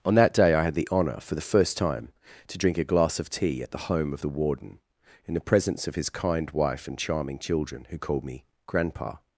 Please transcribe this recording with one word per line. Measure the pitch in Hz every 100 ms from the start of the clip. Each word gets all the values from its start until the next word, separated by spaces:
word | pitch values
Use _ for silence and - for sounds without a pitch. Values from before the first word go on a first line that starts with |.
On | 95
that | 110 113
day | - 90
I | 78
had | 82
the | 76 -
honour, | 95 80 53
for | -
the | 76
first | - 107 90 -
time, | 87 60 58 _ - - -
to | -
drink | 92 82
a |
glass | 78 87 82 -
of | 78
tea | - 90 65
at | 62
the | -
home | - 85 76
of | 69
the | 76
Warden, | 71 76 65 50 50 _ _ _ _ -
in |
the | 82
presence | - 104 92 - -
of |
his | 80 73
kind | - 92 82 76
wife | 76 71 65 -
and | 67
charming | - 80 69 69
children, | - 82 73 62 -
who | 82
called | - 69
me | 67 65 _ _
"Grandpa." | - 87 85 - 55 - _